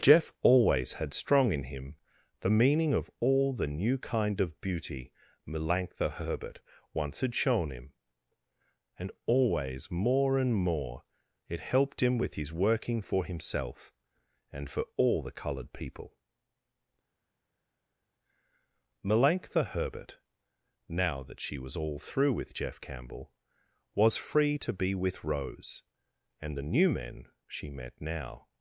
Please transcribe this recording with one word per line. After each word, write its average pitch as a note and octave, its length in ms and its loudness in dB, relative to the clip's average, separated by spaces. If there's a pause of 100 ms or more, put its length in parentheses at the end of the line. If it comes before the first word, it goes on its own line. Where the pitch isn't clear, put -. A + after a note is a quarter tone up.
Jeff D#3 400 6
always G2 520 6
had D2 200 -4
strong C3 400 2
in C#2+ 120 -2
him C2+ 300 -8 (440)
the G2+ 100 0
meaning C#3 420 4
of E2 280 0
all C3+ 340 2
the G2 140 0
new F#2+ 320 0
kind G#2+ 420 0
of E2+ 180 -2
beauty E2 540 -6 (340)
Melanctha D#2+ 680 -2
Herbert D2 480 -6 (320)
once D2 280 -4
had B2 140 -2
shown G2+ 340 0
him, C2 240 -10 (1040)
and F#2 140 -6 (160)
always E2+ 640 2
more C3+ 480 2
and B2+ 160 2
more D#2 480 0 (440)
it E2+ 120 -4
helped - 420 0
him B2 160 4
with F2 160 0
his D2+ 180 -4
working G#2+ 500 0
for F#2+ 240 0
himself D#2 680 -6 (580)
and C#2+ 200 -6
for - 140 -2 (120)
all A#2 240 2
the C2 100 -8
colored C2+ 400 -6
people. - 440 -10 (2750)
Melanctha B2+ 680 2
Herbert, C2+ 500 -6 (680)
now E2 360 -2
that C2+ 180 -12
she - 160 -6
was C2 180 -8
all D#2 240 -4
through C3+ 360 0
with C#2 180 -4
Jeff C2+ 260 -6
Campbell, B1+ 540 -10 (600)
was A2 220 6
free D3 420 0
to - 140 -4
be F#2+ 220 0
with F#2 300 -2
Rose C#2+ 580 -4 (560)
and D2+ 160 -4
the C#2 80 -4
new C3+ 280 2
men A#1 340 -6 (220)
she - 240 -10
met B1+ 300 -10
now. D2 480 -6 (120)